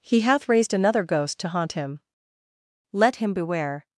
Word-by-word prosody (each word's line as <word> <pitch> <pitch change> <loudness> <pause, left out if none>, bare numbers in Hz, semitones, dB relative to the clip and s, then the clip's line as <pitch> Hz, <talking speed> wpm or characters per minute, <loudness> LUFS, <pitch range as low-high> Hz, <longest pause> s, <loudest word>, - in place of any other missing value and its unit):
He 235 -2 +2
hath 265 +3 +2
raised 230 -2 +3
another 205 +3 +2
ghost 155 -5 -2
to 185 - -5
haunt 170 -2 -3
him. 145 -2 -7 0.9
Let 220 +5 +3
him 215 -3 -2
beware! 165 -5 -4
190 Hz, 165 wpm, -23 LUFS, 160-225 Hz, 0.9 s, raised